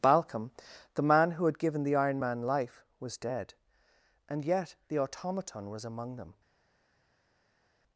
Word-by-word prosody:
Balcom, 130 -5 +5 0.4
the 150 - 0
man 155 +3 +7
who 170 +1 -3
had 155 -2 +3
given 155 -3 0
the 145 0 +3
iron 140 -1 +3
man 120 -2 -2
life, 125 -1 -1
was 125 -5 -7
dead. - - -5 0.7
And 145 +1 -4
yet 180 +1 0
the 150 - 0
Automaton 160 - -4
was 110 +2 -9
among 120 +2 -8
them! - - -14
140 Hz, 145 wpm, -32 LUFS, 120-160 Hz, 0.7 s, man